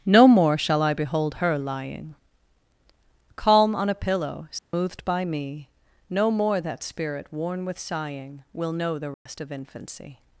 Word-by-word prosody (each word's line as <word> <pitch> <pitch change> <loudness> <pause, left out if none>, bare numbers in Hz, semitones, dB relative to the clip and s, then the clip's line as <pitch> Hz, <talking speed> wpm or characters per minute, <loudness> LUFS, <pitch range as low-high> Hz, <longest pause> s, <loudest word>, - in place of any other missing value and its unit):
No 220 +6 +10
more 170 -11 +7
shall 155 0 +1
I 155 -1 +2
behold 150 0 -2
her 170 -4 0
lying 135 +2 -8 1.2
Calm 215 0 +5
on 200 0 -1
a 200 - 0
pillow, 190 -5 -4
smoothed 175 +1 -5
by 180 0 -1
me; 145 -3 -7 0.4
No 205 +4 +1
more 210 -2 +1
that 165 -2 -7
spirit, 150 -3 -6
worn 175 +4 -5
with 185 -1 -7
sighing, 140 -4 -8
Will 165 -1 -5
know 165 -1 -3
the 145 -1 -8
rest 135 +1 -14
of 150 -1 -11
infancy. 135 -1 -12
160 Hz, 155 wpm, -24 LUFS, 145-185 Hz, 1.2 s, No